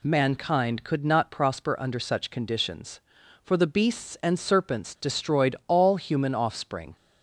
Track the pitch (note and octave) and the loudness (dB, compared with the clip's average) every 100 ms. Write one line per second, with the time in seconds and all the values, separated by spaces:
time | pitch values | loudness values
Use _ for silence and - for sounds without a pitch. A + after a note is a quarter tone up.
0 | C#3 D#3 C3+ C3+ - D3 A#2+ A#2 - D#3 | 2 2 2 0 0 0 0 -4 -4 -2
1 | D3 D#3+ - - C#3 B2+ - - C3 A#2+ | 2 2 0 0 0 0 -4 -4 -4 -6
2 | - A2+ - - A2+ A2+ - E2 - - | -4 -4 -4 -8 -4 -2 -2 -6 -14 -18
3 | _ _ - _ - F3+ E3 G3+ A3+ - | _ _ -20 _ -2 2 4 4 2 0
4 | - - E3+ F3+ - F#3+ - A#2 - - | -12 -4 0 0 2 2 2 -6 -6 -8
5 | C#3+ - - D3 C3 - - F3 F#3 G3 | -6 -4 0 2 2 0 0 4 4 2
6 | - D3 C3+ B2 A#2 - - F#2 D#2+ - | 0 0 0 0 -2 -4 -10 -10 -10 -18
7 | _ _ | _ _